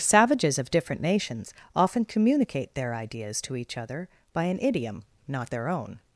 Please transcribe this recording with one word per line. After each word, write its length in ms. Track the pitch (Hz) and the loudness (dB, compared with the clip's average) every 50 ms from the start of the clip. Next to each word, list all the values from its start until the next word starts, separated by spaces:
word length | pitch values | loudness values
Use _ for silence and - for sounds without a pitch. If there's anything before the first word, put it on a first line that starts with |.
Savages 560 | - - - 208 226 240 294 247 - 151 135 | 4 6 6 6 8 6 4 2 2 0 0
of 140 | - 127 - | 0 -2 0
different 300 | - 165 - - - - | 0 0 0 0 -6 -2
nations 520 | 151 165 196 208 - - 120 - 196 - - - - - _ | 0 0 0 0 0 -4 -8 -10 -10 -12 -16 -20 -20 -4 _
often 300 | - 254 277 - 247 220 | 2 2 4 2 -2 -2
communicate 680 | - - 214 214 233 285 294 240 - - 139 120 - _ | 0 2 4 4 4 4 4 2 0 -2 -6 -6 -4 _
their 220 | 139 131 120 117 | -4 -4 -4 -4
ideas 440 | 113 113 107 - 113 107 104 107 - - | -6 -8 -8 -8 -10 -8 -6 -6 -8 -6
to 120 | - 135 | -6 -6
each 220 | 123 120 - - | -8 -6 -8 -8
other 320 | 127 113 - 127 156 180 - _ _ _ _ _ | -10 -8 -8 -8 -10 -10 -12 _ _ _ _ _
by 120 | - 180 | -2 0
an 140 | 180 185 185 | 0 0 0
idiom 440 | - 269 240 165 117 110 104 - - _ _ _ _ | 0 0 0 0 -4 -4 -8 -10 -14 _ _ _ _
not 240 | - 135 131 120 - | -6 -6 -6 -4 -6
their 180 | 135 117 117 | -6 -4 -2
own. 320 | 151 180 156 110 95 - - _ _ _ | -2 -4 -4 -4 -8 -14 -18 _ _ _